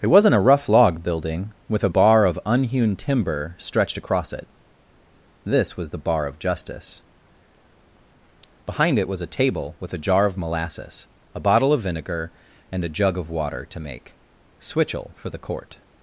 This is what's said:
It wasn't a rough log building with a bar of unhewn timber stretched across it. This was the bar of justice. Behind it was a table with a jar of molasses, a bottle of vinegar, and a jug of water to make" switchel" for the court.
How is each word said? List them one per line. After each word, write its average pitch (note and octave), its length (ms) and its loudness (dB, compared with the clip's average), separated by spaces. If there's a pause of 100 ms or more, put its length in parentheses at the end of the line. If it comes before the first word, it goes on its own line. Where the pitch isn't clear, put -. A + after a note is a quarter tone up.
It G#2+ 60 -2
wasn't F#3+ 260 6
a G#2+ 60 6
rough B2+ 280 4
log G#2 360 4
building E2 500 -4 (160)
with G#2+ 140 0
a G#2 60 2
bar G#2 380 6
of E2+ 200 2
unhewn A#2 500 0
timber E2+ 640 -2
stretched - 380 -2
across - 360 -2
it. - 140 -10 (960)
This A2+ 340 0
was E2 140 -6
the F2 80 -6
bar D#2+ 260 0
of C#2+ 140 -8
justice. - 640 -6 (1600)
Behind D3 320 0
it G2 120 0
was F2+ 120 -4
a E2+ 60 -6
table E2 540 -2
with F2 120 -8
a F2 60 -6
jar F#2+ 260 2
of F#2+ 120 -2
molasses, E2 720 -6 (260)
a E2 60 -8
bottle A#2+ 320 4
of C3 80 0
vinegar, E2 500 -4 (400)
and F2+ 140 -2
a E2 40 -4
jug F#2 280 0
of E2+ 120 -6
water D2 360 -4
to - 160 -12
make" C#2 340 -14 (460)
switchel" - 560 -2
for F2+ 140 -8
the - 80 -12
court. - 400 -8 (240)